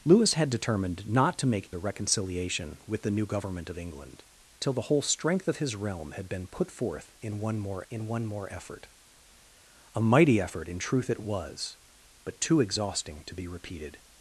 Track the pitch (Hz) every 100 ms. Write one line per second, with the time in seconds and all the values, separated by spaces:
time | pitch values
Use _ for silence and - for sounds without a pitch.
0 | 147 208 220 156 147 117 - 104 92 90
1 | 104 120 151 - 135 104 - 90 101 -
2 | 101 - 95 90 90 - 78 73 - 107
3 | 110 104 104 104 98 90 82 85 85 71
4 | 67 62 - - - - 143 123 - 147
5 | - - 151 185 - 147 143 107 104 87
6 | 76 - 92 95 90 - - - 113 71
7 | - - 110 104 110 110 98 95 - 113
8 | 110 117 113 104 98 87 - - - -
9 | - - - - - - - - - 110
10 | 110 127 165 107 85 90 78 90 - 127
11 | 123 117 104 101 78 - - - - -
12 | - - - - - 160 101 110 101 90
13 | - 76 - 85 87 87 - 87 73 -
14 | - -